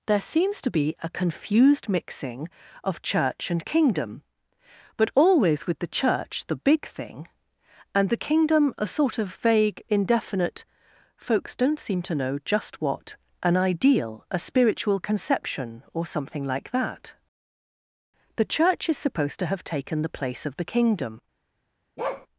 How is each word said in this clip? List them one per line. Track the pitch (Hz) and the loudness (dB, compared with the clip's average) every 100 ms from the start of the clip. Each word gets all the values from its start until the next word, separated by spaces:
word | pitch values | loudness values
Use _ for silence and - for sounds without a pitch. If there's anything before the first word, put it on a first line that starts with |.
| - | 0
There | 208 | -2
seems | - 320 392 403 | 0 0 0 0
to | - | 0
be | 170 143 - | 0 0 -2
a | 175 | -8
confused | - 180 - - 214 269 285 - | -2 -2 -4 0 6 6 4 0
mixing | 180 - - 131 120 - _ - - | -4 -4 -8 -8 -8 -10 _ -20 -6
of | - 170 | -6 -4
church | - 185 135 - - | -2 0 0 -2 -4
and | 170 | -4
kingdom, | - 320 302 165 107 127 _ _ _ _ _ - - - | 0 2 2 2 -4 -8 _ _ _ _ _ -20 -20 -2
but | 214 | 2
always | - 359 359 185 151 - | 4 6 6 4 2 -2
with | 165 | -4
the | 170 | -4
church | - 254 135 - - - | -2 0 0 -4 -10 -4
the | |
big | 147 - 302 | 0 2 2
thing, | - - 117 123 170 _ _ _ _ _ - | 0 -12 -12 -12 -16 _ _ _ _ _ -4
and | 202 196 | 0 0
the | 240 | 0
kingdom | - 311 311 311 294 - | 2 2 4 4 4 0
a | 202 | -4
sort | - 269 - | 0 0 0
of | 196 | -6
vague, | - 233 220 214 - - | -2 2 4 2 -2 -2
indefinite | 208 196 233 - 190 175 - - _ _ _ _ | 0 2 0 0 -2 -2 -4 -14 _ _ _ _
folks | _ - 226 - | _ -2 -2 -2
don't | - 262 302 | -2 0 0
seem | - 180 | -2 -4
to | 175 | -2
know | 156 131 143 | -2 -2 -4
just | - 214 - - | -2 -2 -4 -4
what | 147 - - - _ _ | -4 -4 -8 -18 _ _
an | 175 180 | 0 2
ideal, | 185 175 269 233 113 110 _ | 2 4 4 4 0 -8 _
a | 175 | -6
spiritual | - 254 240 - - 196 | 0 4 4 2 -2 -2
conception, | - 214 - 285 - - 120 113 - | 0 -4 0 -2 -2 -6 -8 -10 -8
or | 160 | -6
something | 170 156 139 151 | -4 -4 -4 -4
like | 139 135 - | -2 -4 -2
that. | 254 190 95 - - _ _ _ _ _ _ _ _ _ _ _ | -4 -4 -6 -14 -16 _ _ _ _ _ _ _ _ _ _ _
The | - | -4
church | 214 - 339 359 - | -2 2 2 2 -2
is | 302 | -2
supposed | - - 143 - | -2 -2 -4 -2
to | 156 | -4
have | 185 | -4
taken | - 151 - 156 | -4 -6 -4 -4
the | 151 | -4
place | - 131 127 | -4 -6 -4
of | 147 139 | -8 -6
the | |
kingdom. | 170 240 233 196 120 110 _ _ _ _ _ _ _ - 523 - _ | -4 0 0 0 -4 -8 _ _ _ _ _ _ _ -6 -6 -6 _